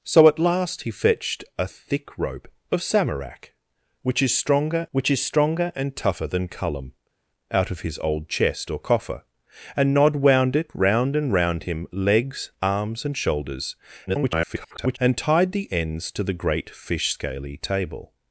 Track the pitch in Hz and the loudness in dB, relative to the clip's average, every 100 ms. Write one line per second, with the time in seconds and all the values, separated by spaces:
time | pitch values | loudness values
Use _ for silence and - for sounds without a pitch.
0 | - 165 156 147 170 180 180 - 117 104 | 4 8 8 6 0 0 -4 -6 -8 0
1 | 104 - - - - - 92 - _ 143 | 2 2 -2 -8 -10 -6 -6 -6 _ -6
2 | - - 76 67 - _ _ 175 - 214 | -6 -6 -6 -6 -14 _ _ -4 0 0
3 | 143 71 64 - - _ _ _ _ _ | 0 -4 -6 -14 -20 _ _ _ _ _
4 | 127 - 127 - - 143 151 165 165 135 | -4 0 0 0 2 0 0 -4 -2 -2
5 | 156 135 - 151 151 165 175 - 139 - | 0 -2 0 2 2 0 -4 -4 -6 -2
6 | 104 87 76 90 92 - 87 71 65 _ | -2 -2 -2 -2 -4 -4 -4 -4 -8 _
7 | _ _ _ _ _ 104 90 87 85 76 | _ _ _ _ _ 0 0 -4 -6 -4
8 | 80 78 78 - 95 - - 76 - 117 | -2 -2 -4 0 0 0 -8 -8 0 0
9 | - 60 _ _ _ - - - 139 143 | 0 -10 _ _ _ -20 -8 0 2 6
10 | 147 147 139 131 127 139 165 - 95 113 | 4 6 6 6 4 0 -4 2 2 4
11 | 131 147 147 95 87 85 90 80 85 95 | 2 0 2 2 2 0 -2 -4 -4 -2
12 | 98 110 135 131 - _ 95 101 107 113 | 4 4 2 -10 -14 _ -2 0 -4 -6
13 | 143 143 - 76 69 67 - - - - | -6 -2 0 0 -2 -6 -8 -12 -20 -16
14 | - 95 147 82 - - - - 123 - | -4 -2 0 -2 -4 -6 -10 -4 -4 2
15 | 127 123 - 160 185 202 196 87 80 78 | 0 2 2 2 2 -2 -2 -2 -2 -4
16 | - - 98 85 85 78 - - - 82 | -6 -4 -4 -2 0 -2 -4 -18 -6 -4
17 | - - 71 67 71 71 - 98 87 60 | -2 -4 -6 -6 -8 -10 -4 -2 -2 -8
18 | - _ _ | -14 _ _